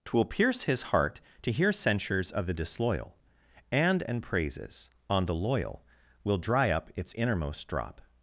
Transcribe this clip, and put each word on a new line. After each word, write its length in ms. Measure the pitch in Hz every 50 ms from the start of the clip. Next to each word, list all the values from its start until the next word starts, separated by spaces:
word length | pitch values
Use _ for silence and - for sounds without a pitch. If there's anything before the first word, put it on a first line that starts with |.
| _
'Twill 200 | - - 117 110
pierce 380 | - - - 208 262 240 - -
his 200 | - 135 120 -
heart 380 | - - 85 73 76 - - - - - - -
to 80 | 123
hear 220 | 107 123 175 208 202
censures 580 | - - 117 104 101 - - 101 95 90 -
of 160 | - 104 92
the 60 | 87 90
disloyal; 640 | 82 80 - - - 117 120 98 64 52 - - _ _ _ _ _ _ _ _ - _ _
and 320 | 123 139 160 180 190 180 -
and 200 | - 120 120 98
praises 680 | - - 90 78 71 - - 52 - - - - - _ _ _ -
on 160 | 98 95 92
the 100 | 85 85
loyal 480 | 82 92 117 135 113 67 50 - - _ _ - _ _ _ _ _ _
will 140 | 101 101
dry 340 | 92 78 110 117 131 135 104
up 200 | 78 82 - - -
its 180 | 98 87 - -
innermost 520 | - 117 123 110 87 78 71 73 - -
drop. 340 | - - 69 55 53 - - - _ _ _